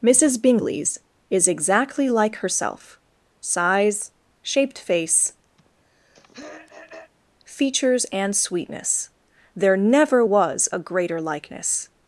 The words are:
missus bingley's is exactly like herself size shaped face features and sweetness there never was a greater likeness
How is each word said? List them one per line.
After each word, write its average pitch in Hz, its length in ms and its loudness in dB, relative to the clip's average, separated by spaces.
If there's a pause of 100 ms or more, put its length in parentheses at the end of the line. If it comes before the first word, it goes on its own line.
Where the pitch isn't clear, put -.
missus 254 360 4
bingley's - 580 0 (320)
is 185 180 2
exactly 208 600 0
like 220 280 0
herself - 640 -6 (400)
size 196 680 0 (320)
shaped 269 380 -2
face - 540 0 (2000)
features 262 600 -2
and 196 280 -4
sweetness - 760 -4 (460)
there 190 200 4
never 247 480 4
was 196 500 2
a 185 80 -4
greater 170 420 -4
likeness - 680 -8 (160)